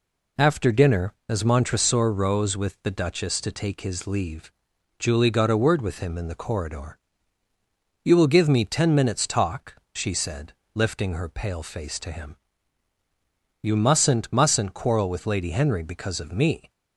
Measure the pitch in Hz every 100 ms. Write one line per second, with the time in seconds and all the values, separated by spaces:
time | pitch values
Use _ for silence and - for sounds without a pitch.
0 | _ _ _ - 147 - 127 110 143 98
1 | 92 _ - 110 110 123 117 120 - 123
2 | 113 98 98 104 104 98 98 _ 107 95
3 | 95 - 92 - 110 - 104 98 98 90
4 | - 98 87 80 - _ _ _ _ _
5 | 120 117 120 113 110 110 135 170 104 -
6 | 92 85 82 80 - 110 80 76 73 -
7 | _ _ _ _ _ _ _ _ _ _
8 | - 175 156 170 151 127 107 - 165 147
9 | 127 98 - 123 87 113 - - _ -
10 | 104 87 - 73 78 _ _ 110 110 -
11 | 98 85 85 - 107 85 80 - 78 -
12 | 87 80 78 - _ _ _ _ _ _
13 | _ _ _ _ _ _ 107 107 113 160
14 | - 120 - 117 147 - 101 - 123 113
15 | 95 95 110 104 87 87 151 95 80 90
16 | 101 87 78 90 156 - _ _ _